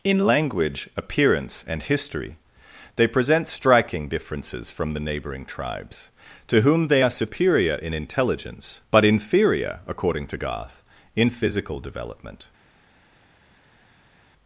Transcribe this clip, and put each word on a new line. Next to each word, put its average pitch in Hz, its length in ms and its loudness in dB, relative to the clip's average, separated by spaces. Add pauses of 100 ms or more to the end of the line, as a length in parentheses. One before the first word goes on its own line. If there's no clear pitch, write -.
In 98 220 2
language, 107 720 0
appearance, 92 680 0
and 80 160 -6
history 80 540 -4 (580)
they 117 120 6
present 127 400 2
striking 107 600 2
differences 69 600 -6
from 78 240 -4
the 76 60 -4
neighboring 71 460 -6
tribes, - 640 -10 (380)
to 113 140 6
whom 156 260 4
they 135 160 4
are 127 80 4
superior 117 640 2
in 80 180 -6
intelligence, 78 960 -4
but 107 160 8
inferior, 104 800 2
according 78 420 -2
to 76 100 -8
Garth, 62 480 -8 (320)
in 117 140 2
physical 101 520 -2
development. 58 680 -12 (2000)